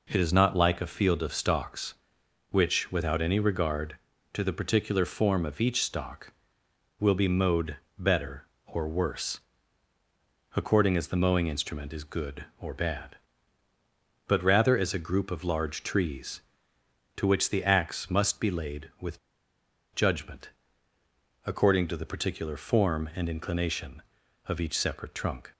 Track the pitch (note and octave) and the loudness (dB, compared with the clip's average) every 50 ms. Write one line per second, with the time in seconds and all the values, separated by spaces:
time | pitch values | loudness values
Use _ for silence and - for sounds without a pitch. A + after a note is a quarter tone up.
0 | _ - - G2 F2+ D#2+ F2 F#2+ G2 F#2 - F2+ E2+ F2 F2 - F2+ E2 - - | _ -2 0 0 2 4 6 6 6 6 6 4 4 4 4 0 -4 -8 -2 0
1 | G#2 F#2 F2 D#2+ D#2+ D2 - - - - E2+ D2+ - - - - - - - _ | 2 2 2 2 -2 -4 -4 -2 0 0 0 0 -2 -6 -10 -10 -10 -10 -12 _
2 | _ _ _ _ _ _ _ _ _ _ - G2 F2 E2 - - - - F#2 F2 | _ _ _ _ _ _ _ _ _ _ 2 2 2 4 2 -4 -4 -2 -4 -2
3 | D#2+ D#2 D#2 D#2+ E2 E2+ F#2+ G#2+ G#2 G#2+ F#2+ F2+ E2+ D#2 D2+ D2+ D#2 D2+ - - | 0 0 0 0 2 2 2 2 2 0 0 0 0 0 0 -2 -4 -6 -10 -18
4 | _ _ _ _ _ _ - - G2 F#2 E2+ - F#2 - - A2 - - G#2 F#2+ | _ _ _ _ _ _ -6 -4 -2 -2 -2 -4 -2 0 0 0 0 2 0 0
5 | F2+ - - - A2 G2+ G2 F#2 E2 D2+ D2 - A2+ B2 A#2+ - - - - D#2+ | 0 0 0 0 0 2 2 2 0 -2 -2 -2 -2 -2 0 -2 -4 -2 -4 -6
6 | C2 B1+ C#2 - - - _ _ _ _ _ _ _ _ _ _ _ _ _ _ | -6 -6 -12 -14 -18 -20 _ _ _ _ _ _ _ _ _ _ _ _ _ _
7 | G#2 G#2 G2 F#2 G2+ F#2 F2+ F#2 F#2+ F#2 F2 E2+ E2 D2+ C#2+ - _ _ _ - | 2 2 4 4 2 2 2 2 4 4 2 2 0 -2 -8 -12 _ _ _ -2
8 | F#2 F#2+ F#2 E2 C#2+ C2+ C2+ - - _ _ _ _ - - E2+ D#2 D#2 D#2+ F2+ | 0 2 2 2 0 -6 -12 -14 -16 _ _ _ _ -6 -4 -4 -4 -2 0 0
9 | F2+ D2+ - - - - - - _ _ _ _ _ _ _ _ _ _ _ _ | 0 -2 -2 -6 -8 -8 -8 -10 _ _ _ _ _ _ _ _ _ _ _ _
10 | _ _ _ _ _ _ _ _ _ _ - G#2 - - A2 G#2+ G2+ G2 F#2 E2+ | _ _ _ _ _ _ _ _ _ _ -4 -4 0 4 4 4 6 4 2 2
11 | D#2+ - - F2+ F#2 F#2 F#2 F2+ E2+ D#2+ D2+ D2 - - D#2 D2 C#2+ C#2+ E2 D#2 | 0 0 0 2 2 4 4 2 2 0 -2 -4 -6 -6 -6 -8 -8 -8 -10 -10
12 | D2+ - - F2 D2+ C#2+ C#2 - - - _ _ F#2 D#2 C#2+ - E2+ E2 D2+ C#2 | -10 -6 -6 -6 -6 -6 -8 -12 -14 -16 _ _ -10 -10 -6 -2 -2 -2 -2 -4
13 | - - - - _ _ _ _ _ _ _ _ _ _ _ _ _ _ _ _ | -10 -16 -20 -20 _ _ _ _ _ _ _ _ _ _ _ _ _ _ _ _
14 | _ _ _ _ _ - G#2 F2+ F2 F#2+ G2 G#2 A2+ C3 B2+ G#2+ F#2+ E2+ - F2 | _ _ _ _ _ 0 0 2 4 4 4 6 6 4 2 2 0 -2 -4 -6
15 | D#2+ D#2 F#2 G2 F#2+ - F2+ D#2 F2 F2+ E2 D#2+ D#2+ D2+ - - - - - G2+ | -4 0 0 0 0 -2 -6 -4 -2 -2 0 0 -2 -4 -6 -8 -10 0 0 2
16 | F2+ D#2 C#2 C2 - - - - _ _ _ _ _ _ _ _ _ _ _ _ | 0 0 -4 -8 -10 -12 -14 -14 _ _ _ _ _ _ _ _ _ _ _ _
17 | _ _ _ - - G2 G2 F#2 - - - F#2+ F2+ G2 G2 F#2 E2+ - - - | _ _ _ -2 2 2 2 2 2 -2 -2 0 2 4 4 4 2 0 -8 -10
18 | - - F2+ G2 G2+ - - - A#2+ G#2 F2+ E2 D#2+ D2 D2 D2 - - _ _ | -6 0 2 2 2 2 -2 0 -2 -2 -2 -2 -4 -4 -6 -8 -10 -14 _ _
19 | F#2 F2 D#2+ - _ _ _ _ _ _ _ _ _ _ _ _ _ _ _ - | -8 -8 -8 -8 _ _ _ _ _ _ _ _ _ _ _ _ _ _ _ 2
20 | A2 G2 F2 D#2 - - - - - - _ _ _ _ _ _ _ _ _ _ | 2 2 2 0 -6 -12 -14 -16 -16 -20 _ _ _ _ _ _ _ _ _ _
21 | _ _ _ _ _ _ _ _ _ G#2 - - - G2+ F#2+ F#2 F2+ D#2+ E2+ D#2 | _ _ _ _ _ _ _ _ _ -6 0 4 6 6 6 4 2 0 -2 -6
22 | D#2 - - - - F#2+ F2+ - E2+ D#2 D2+ - - - - A2 G2+ F2+ D#2+ D#2 | -6 -8 -6 -4 -4 -4 -4 -4 -6 -6 -6 -8 -4 2 2 4 4 4 2 0
23 | D#2 D#2 D#2 F2+ F2 E2 D#2+ D#2+ - - F2 F2 F2 E2+ - - - D2 D2+ - | -2 -4 -4 -4 -4 -2 -4 -4 -4 -4 -2 0 0 -2 -2 -6 -8 -12 -14 -16
24 | _ _ _ _ _ _ _ _ _ - F2+ D#2+ E2+ D#2+ - - - D#2 D2+ - | _ _ _ _ _ _ _ _ _ -6 -4 -4 -2 -4 -2 -2 -2 -2 -4 -4
25 | - C#2+ _ - - F2 C#2+ B1+ - - _ | -12 -12 _ -4 -4 -4 -4 -4 -12 -18 _